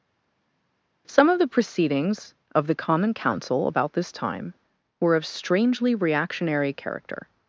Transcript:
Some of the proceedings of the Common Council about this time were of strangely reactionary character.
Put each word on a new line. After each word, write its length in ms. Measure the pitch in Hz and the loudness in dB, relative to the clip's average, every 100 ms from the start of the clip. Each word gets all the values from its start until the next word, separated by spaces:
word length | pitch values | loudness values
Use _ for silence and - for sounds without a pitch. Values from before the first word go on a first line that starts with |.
| _ _ _ _ _ _ _ _ _ _ - | _ _ _ _ _ _ _ _ _ _ 0
Some 220 | - 302 | 4 6
of 80 | 359 | 4
the 100 | 302 | 2
proceedings 840 | - 214 - 156 139 170 208 - _ _ | 0 -2 -2 0 2 0 -4 -8 _ _
of 120 | 151 147 | -2 0
the 80 | |
Common 380 | 156 - 160 214 | -2 2 2 2
Council 540 | 220 131 95 - 131 139 | 0 -2 -2 -2 0 0
about 260 | 151 147 | 0 0
this 180 | - 175 | -2 -6
time 440 | - 113 87 175 - _ _ _ _ | -6 -6 -6 -10 -14 _ _ _ _
were 160 | 170 | 2
of 100 | 160 | 2
strangely 720 | 156 - - 180 240 240 247 | 0 -12 -2 2 2 2 0
reactionary 760 | 226 170 147 170 - 170 147 143 | 0 0 0 -2 -4 -2 0 -2
character. 560 | 139 - - - - - _ | -4 -8 -10 -10 -14 -14 _